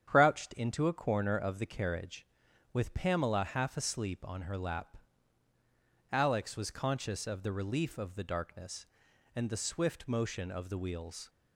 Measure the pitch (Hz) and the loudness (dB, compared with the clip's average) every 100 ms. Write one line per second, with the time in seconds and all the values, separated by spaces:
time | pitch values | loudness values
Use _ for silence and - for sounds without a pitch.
0 | - 143 151 - - - 120 131 156 165 | 8 8 8 6 -10 -2 0 2 0 2
1 | - 104 101 104 98 95 110 - 95 85 | 2 2 4 2 0 -2 -6 0 0 0
2 | 90 - _ _ _ _ _ 123 117 - | -6 -14 _ _ _ _ _ -2 -2 0
3 | 185 180 127 104 95 131 131 - - - | 0 2 2 2 0 -2 -2 -2 -4 -2
4 | 104 90 - 92 87 98 90 85 - - | -4 -4 -6 -8 -4 -4 -2 -4 -6 -18
5 | - _ _ _ _ _ _ _ _ _ | -20 _ _ _ _ _ _ _ _ _
6 | _ 131 143 113 - - 104 - 131 135 | _ 2 2 2 -2 -6 -6 -2 -2 -2
7 | - 98 - 98 101 98 98 139 165 - | -4 -4 -4 -4 -2 -2 0 0 -2 -4
8 | 95 95 87 85 82 - 90 - - _ | -8 -6 -2 -2 -4 -10 -12 -12 -14 _
9 | _ _ _ 120 117 110 - - 165 - | _ _ _ -4 -4 -2 -4 0 0 0
10 | - 117 117 - 90 90 90 95 92 85 | -2 0 0 -4 -6 -6 -6 -4 -4 -4
11 | 82 - - _ _ | -8 -12 -14 _ _